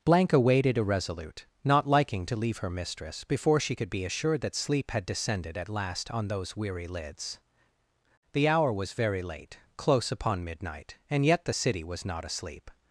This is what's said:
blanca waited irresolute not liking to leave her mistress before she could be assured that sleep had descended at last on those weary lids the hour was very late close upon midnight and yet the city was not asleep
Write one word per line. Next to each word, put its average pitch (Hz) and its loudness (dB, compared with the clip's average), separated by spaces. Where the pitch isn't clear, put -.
blanca 175 6
waited 127 6
irresolute 90 -2
not 143 4
liking 143 4
to 120 -4
leave 110 -2
her 95 -4
mistress 87 -8
before 151 2
she - -2
could 107 -4
be 92 -4
assured 156 -2
that 104 -4
sleep - -2
had 104 -2
descended 87 -4
at 87 -8
last 98 -6
on 110 -2
those 98 -6
weary 95 -6
lids 80 -10
the 147 2
hour 156 4
was 98 -4
very 101 0
late 76 -10
close 131 2
upon 95 -2
midnight 82 -10
and 143 2
yet 160 2
the 117 -2
city 98 -2
was 85 -8
not 82 -4
asleep 82 -10